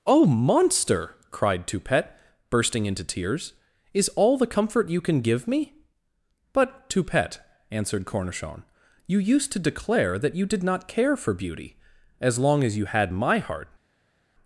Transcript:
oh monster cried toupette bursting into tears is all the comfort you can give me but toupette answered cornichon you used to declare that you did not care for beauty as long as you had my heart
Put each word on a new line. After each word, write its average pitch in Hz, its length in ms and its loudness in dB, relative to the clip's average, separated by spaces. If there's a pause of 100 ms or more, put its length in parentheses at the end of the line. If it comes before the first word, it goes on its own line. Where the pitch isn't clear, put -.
oh 285 180 8
monster 175 880 4 (140)
cried 92 380 0
toupette - 520 -2 (300)
bursting 117 360 0
into 95 180 -4
tears 95 500 -6 (400)
is 196 160 0
all 233 280 2
the 247 100 0
comfort 214 420 -2
you 170 120 -2
can 151 200 0
give 113 260 0
me 294 260 -2 (800)
but - 360 -2
toupette - 500 -2 (300)
answered 104 360 -4
cornichon 87 580 -8 (420)
you 196 140 0
used 240 320 0
to - 80 -6
declare 151 580 -2
that 143 180 -4
you 190 100 -2
did 190 180 -2
not 185 240 -4
care 269 280 0
for 110 180 -4
beauty 87 440 -8 (420)
as 123 200 0
long 143 240 2
as 107 140 0
you 101 80 0
had 101 280 0
my 139 280 0
heart - 300 -8 (760)